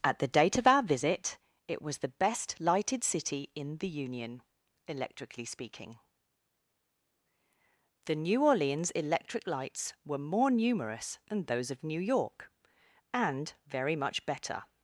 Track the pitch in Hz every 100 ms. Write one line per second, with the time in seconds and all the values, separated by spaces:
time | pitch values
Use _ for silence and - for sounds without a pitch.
0 | 143 - 135 151 170 254 247 277 214 131
1 | 147 185 - - _ _ - - 151 -
2 | 135 _ 190 226 - - 170 185 208 254
3 | - 170 - 143 139 - 143 156 190 147
4 | 131 123 117 123 _ _ _ _ - 139
5 | 127 - 120 - 117 - 117 - 92 113
6 | _ _ _ _ _ _ _ _ _ _
7 | _ _ _ _ _ _ _ _ _ _
8 | - 156 165 233 294 240 139 147 170 -
9 | 151 165 - 233 - 139 135 - - -
10 | 147 143 147 196 269 240 233 220 110 113
11 | - - _ 214 156 120 123 131 156 160
12 | 190 262 127 - - _ _ _ _ _
13 | _ 247 190 135 151 - _ 131 139 160
14 | 139 - - 139 - - - _